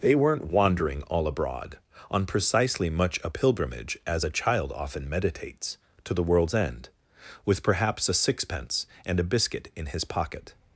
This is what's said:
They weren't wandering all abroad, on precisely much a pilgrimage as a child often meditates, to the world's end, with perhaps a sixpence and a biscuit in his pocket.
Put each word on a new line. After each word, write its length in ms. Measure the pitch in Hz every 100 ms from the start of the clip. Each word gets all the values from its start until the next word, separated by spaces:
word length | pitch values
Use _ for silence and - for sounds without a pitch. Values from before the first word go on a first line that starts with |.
They 140 | -
weren't 360 | 143 147 151 82
wandering 520 | 92 98 85 78 71
all 240 | - 85 78
abroad, 500 | 73 69 62 58 - _ - -
on 160 | 101
precisely 640 | 98 104 - 110 127 - 85
much 300 | 80 90 -
a 60 | 82
pilgrimage 720 | - 131 113 71 60 - - -
as 180 | 82
a 80 | 80
child 400 | - 117 117 69
often 360 | 62 71 76 69
meditates, 720 | 85 - - - - - - _ _
to 80 | -
the 100 | 90
world's 320 | 85 87 85
end, 360 | 113 78 60 64 _ _ _ - - -
with 160 | 98
perhaps 440 | - 87 107 - -
a 60 |
sixpence 720 | 90 - 135 - 76 60 - - - -
and 120 | 90
a 60 |
biscuit 480 | 87 120 - - -
in 120 | - 76
his 180 | 82
pocket. 480 | - - 80 - - _ _